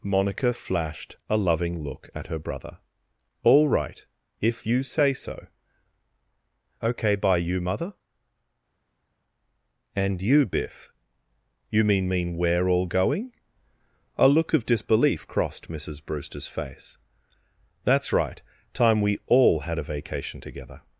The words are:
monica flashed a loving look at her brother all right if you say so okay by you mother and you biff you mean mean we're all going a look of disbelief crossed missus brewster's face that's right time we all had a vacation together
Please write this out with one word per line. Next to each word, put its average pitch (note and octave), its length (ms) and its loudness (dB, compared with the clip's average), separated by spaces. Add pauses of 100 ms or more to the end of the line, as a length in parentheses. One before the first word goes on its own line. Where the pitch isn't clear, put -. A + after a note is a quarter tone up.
monica G2 480 0
flashed E2 640 -6 (120)
a A2 80 2
loving E2+ 460 0
look C#2 320 -8
at D2+ 120 -6
her D#2+ 120 -4
brother C#2 400 -8 (640)
all C#3+ 260 6
right D#2 340 -2 (360)
if A2+ 260 -2
you A#2+ 160 0
say C#3 320 0
so - 340 -8 (1300)
okay A2+ 340 0
by G2 220 2
you F2 240 0
mother A#2 320 -4 (2000)
and G2 260 0
you C3 240 4
biff - 460 -6 (800)
you G#2+ 120 4
mean G2 240 4
mean F2 300 0
we're F2 300 2
all F#2 180 2
going A2+ 480 -2 (840)
a C3 100 4
look D3+ 260 4
of C3+ 140 0
disbelief A2+ 600 2
crossed - 400 -4
missus D2+ 320 -6
brewster's D2 480 -6
face - 520 -10 (840)
that's C3+ 300 0
right D#2 260 0 (340)
time A2+ 280 2
we G#2 240 2
all A2+ 360 4
had D#2+ 180 -4
a D2+ 40 -4
vacation D2 580 -6
together C2+ 400 -12 (180)